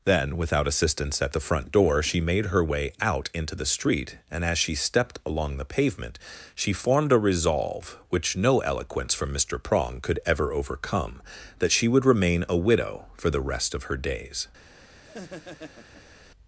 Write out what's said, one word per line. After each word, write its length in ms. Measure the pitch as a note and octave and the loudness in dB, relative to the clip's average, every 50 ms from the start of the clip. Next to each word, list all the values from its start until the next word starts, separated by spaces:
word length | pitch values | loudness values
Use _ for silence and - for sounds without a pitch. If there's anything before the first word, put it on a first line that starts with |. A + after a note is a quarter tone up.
| _ | _
Then, 320 | - F#2+ E2 C2+ C#2+ D#2+ | 4 4 4 2 0 -2
without 320 | E2+ E2+ D#2+ D#2 D2 D2 | -2 -2 0 2 2 2
assistance 540 | C#2+ C#2 - D2 C#2+ - - C#2+ C#2+ C#2 - | 2 2 2 2 0 0 -2 -4 -4 -2 -2
at 120 | C#2+ C#2+ - | -4 -2 -2
the 60 | D#2+ | -4
front 320 | - - E2+ C#2+ C#2 - | -2 0 -2 -2 -2 2
door 300 | - G#2 G2 E2 C#2+ D2+ | 4 6 6 6 4 2
she 200 | D#2 - - F2 | 0 0 0 0
made 260 | E2 E2 F2+ G2+ G#2+ | 0 2 0 0 0
her 160 | F#2 G2+ F#2+ E2+ | 2 2 2 2
way 300 | D2+ D2 D2 D2 C2 - - | 2 0 -2 -2 -6 -4 -2
out 280 | - A2 D#2 C2+ - - - | -2 0 0 -2 -4 -6 -6
into 200 | E2+ D#2+ D2+ - | -6 -6 -6 -6
the 140 | E2 - | -4 -2
street, 500 | - - - - C#3+ A2 C#2+ B1 - - - _ _ | -2 -2 0 0 0 0 0 -2 -8 -12 -18 _ _
and 120 | D2+ E2+ F2 | -4 -2 -2
as 140 | E2+ F2 | 0 0
she 160 | - - - - | 0 0 0 -2
stepped 460 | - - - - A#2+ B2 - - - _ | -2 -2 2 2 2 0 0 -6 -10 _
along 320 | D2+ D#2 D#2 D#2 C#2+ C#2 | -4 -2 -2 -2 -2 -4
the 80 | C2+ C#2 | -6 -8
pavement, 520 | - - - C#3+ C3 - - A#1 A#1 - - - - - - - - _ | -4 0 0 0 0 0 -4 -10 -10 -12 -14 -16 -16 -16 -18 -18 -16 _
she 180 | - - G#2+ F#2+ | -4 -2 -2 -2
formed 380 | - - B2 C3 D3 D#3 D3 | -2 2 2 2 2 4 4
a 80 | C3 A#2 | 4 6
resolve, 800 | G#2+ G2+ F#2 F2 D#2+ E2+ D#2 C2+ G1+ G1+ - - - - - - - _ | 6 4 2 4 2 2 2 2 -2 -4 -6 -8 -10 -12 -16 -18 -6 _
which 260 | F2+ F2+ - - - | -2 -2 0 -2 -2
no 260 | F#2 G2+ B2+ C3+ A2+ | 2 2 4 4 4
eloquence 520 | - C#2+ C2+ A#1+ B1 - - C2+ B1+ - - | 2 0 -2 -2 -4 -4 -6 -6 -2 -2 -4
from 180 | - - C#2+ | -4 -2 -4
Mister 280 | C#2 C#2+ - - - C#2+ | -2 -2 -2 -2 -2 -8
Prong 420 | _ - G#2+ F#2 B1+ A#1+ B1 C2 | _ 0 0 2 2 -2 -6 -6
could 180 | - - F2 - - | -4 -2 -2 0 0
ever 260 | F2 E2 C#2+ D#2 C2 | 0 0 0 0 -2
overcome, 720 | D#2 D2 C#2 - C2+ C2 - - - F#2 C2 G#1 - - - - - - - - - - | 0 -4 -4 -4 -8 -8 -6 -2 -2 -2 -2 -4 -8 -14 -18 -18 -18 -18 -18 -20 -6 -2
that 120 | - - | 0 2
she 160 | - - A#2 | 2 2 4
would 180 | A#2 B2 C3+ B2+ | 4 4 6 6
remain 400 | C3 B2 G#2 F#2 F2 E2+ E2+ - - | 6 6 6 6 4 4 2 2 2
a 80 | F2+ | 0
widow 480 | E2 F2 A2 A#2 - - G#1 G1+ G1+ - - - | 2 4 4 4 4 2 -4 -6 -10 -14 -16 -16
for 140 | - - E2+ | -2 -2 0
the 120 | D#2 C#2 | 0 0
rest 340 | B1+ C#2 B1+ A#1+ - - - | -2 -2 -2 -2 -2 -4 -4
of 80 | C#2 - | -6 -6
her 140 | - - | -6 -6
days. 500 | C2+ C2 C#2 C2 G#1 G1+ - - - - - - - - - - - - - - - - - - A3+ F#3 - F#3+ D#3+ - F3+ D#3 - D#3+ D3+ - A#2+ A2 - - - - - - - - - - - - | -4 -4 -4 -4 -6 -8 -10 -8 -10 -10 -10 -12 -20 -20 -20 -20 -20 -20 -20 -20 -20 -20 -16 -14 -14 -12 -12 -14 -14 -14 -16 -16 -16 -16 -18 -18 -20 -20 -20 -20 -20 -20 -20 -20 -20 -20 -20 -20 -20 -20